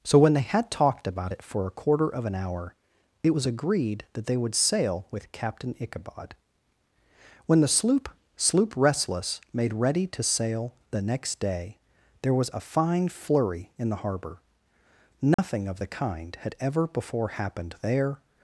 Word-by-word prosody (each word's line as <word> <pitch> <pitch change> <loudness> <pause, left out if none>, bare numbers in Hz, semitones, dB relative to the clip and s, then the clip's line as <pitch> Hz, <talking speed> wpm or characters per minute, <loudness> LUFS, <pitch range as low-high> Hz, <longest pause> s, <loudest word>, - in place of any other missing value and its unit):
So, 145 - +7
when 155 +1 +9
they 145 - +4
had 215 - 0
talked 140 -8 +2
about 95 0 -5
it - - -9
for 95 -3 -4
a - - -6
quarter 150 +9 +2
of 125 - -5
an 105 -3 -3
hour, 90 -2 -6 0.5
it 160 0 +5
was 145 -4 0
agreed 125 - -1
that 115 0 -8
they 125 - +1
would 115 -2 -2
sail - - +3
with - - -10
Captain - - -6
Ichabod. - - -11 1.1
When 160 0 +7
the 150 - +5
sloop 250 - +4 0.3
sloop 200 +6 +4
Restless 135 -10 +2
made 120 -1 0
ready 135 +11 +1
to 180 - -8
sail 115 +1 +1 0.2
the 105 - -2
next 120 +7 -2
day 95 0 -5 0.4
there 130 0 +2
was 130 -1 +1
a - - -6
fine 170 +3 +1
flurry 105 - 0
in 115 -2 -1
the 105 - -4
harbour. 95 -3 -6 0.8
Nothing 145 - +2
of 95 +1 -8
the 100 - -5
kind 85 -2 -6
had - - -7
ever 145 +6 0
before 120 -6 -3
happened 95 -4 -7
there. 135 +5 0
120 Hz, 170 wpm, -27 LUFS, 100-150 Hz, 1.1 s, when